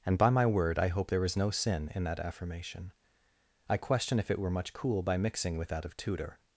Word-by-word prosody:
And 95 0 +3
by 110 +3 +8
my 125 0 +5
word 85 -8 +3
I 90 - +4
hope 95 +2 -2
there 95 0 +2
is 90 - 0
no 100 +1 +2
sin 90 -8 0
in 95 -3 -3
that 85 +2 -3
affirmation 85 +1 -8 0.8
I - - +2
question 130 -2 +1
if 100 - 0
it - - 0
were 95 -2 -1
much 90 0 -3
cool 110 -9 -1
by 90 -1 +1
mixing 90 -5 -1
with 80 +1 -5
that 80 0 -5
of - - -11
Tudor." - - -5
95 Hz, 240 wpm, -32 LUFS, 85-105 Hz, 0.8 s, by